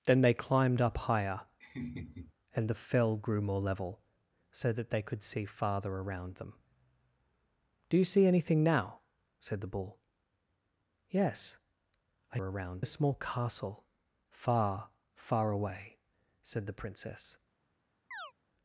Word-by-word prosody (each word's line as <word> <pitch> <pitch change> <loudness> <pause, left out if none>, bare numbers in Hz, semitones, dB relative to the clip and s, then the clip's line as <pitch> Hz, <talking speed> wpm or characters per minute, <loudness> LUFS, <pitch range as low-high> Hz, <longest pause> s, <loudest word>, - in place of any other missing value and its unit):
Then 130 0 +7
they 120 -2 +8
climbed 130 0 +3
up 120 -2 +3
higher, 100 -6 0 1.1
and 115 -1 0
the 115 - +1
fell 115 0 +2
grew 105 0 -1
more 100 -1 -1
level, 95 -2 -3 0.5
so 120 - 0
that 115 0 -6
they 110 -2 0
could 120 -7 -7
see 105 0 -1
farther 100 -1 -2
around 95 -1 -7
them. - - -13 1.3
'Do 165 - +4
you 185 - +7
see 190 +2 +7
anything 165 -3 +5
now?' 150 - +3 0.4
said 105 - -5
the - - -7
Bull. 95 +2 -7 1.1
'Yes, - - +1 0.7
I - - -4
around 95 -1 -6
a - - -3
small 145 -3 +2
castle, 115 -4 -4 0.4
far, 110 -3 0 0.2
far 110 -1 0
away,' 100 -1 -5 0.4
said - - -5
the - - -9
Princess. - - -9
110 Hz, 125 wpm, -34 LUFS, 100-125 Hz, 1.3 s, they